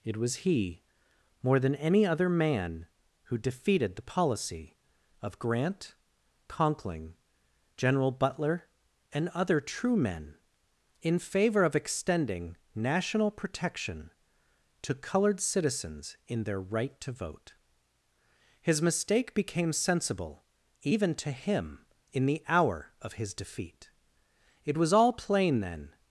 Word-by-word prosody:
It 110 -1 -5
was 120 +2 -1
he, 110 - 0 0.6
more 130 +1 +5
than 135 +2 +2
any 170 +9 +5
other 180 0 +2
man, 105 - 0 0.4
who 120 - -3
defeated 130 - 0
the 110 - -12
policy 110 - -2 0.4
of - - -9
Grant, 125 +11 -2 0.5
Conkling, 95 - -2 0.6
General 130 +1 +3
Butler, 150 +6 0 0.5
and 155 +4 -1
other 180 -2 +2
true 245 - -1
men, 80 - -2 0.7
in 165 +2 +2
favor 205 +2 +3
of 160 -3 +2
extending 105 - -1 0.2
national 180 - +1
protection 165 - -6 0.7
to 145 - -2
colored 195 +8 +1
citizens 145 - -1
in 115 -2 -3
their 100 -2 -4
right 110 +8 -4
to 135 - -7
vote. 95 - -12 1.1
His 160 -2 +3
mistake 170 +8 +2
became 175 -5 0
sensible 100 - 0 0.4
even 195 +2 +2
to 150 0 -5
him 120 - -4 0.3
in 130 0 +1
the 150 +3 0
hour 160 - +3
of - - -10
his 110 -3 -6
defeat. - - -11 0.8
It 150 +1 -1
was 165 0 +3
all 230 +4 +8
plain 190 - +2
then. 85 -7 -8
145 Hz, 120 wpm, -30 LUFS, 110-175 Hz, 1.1 s, all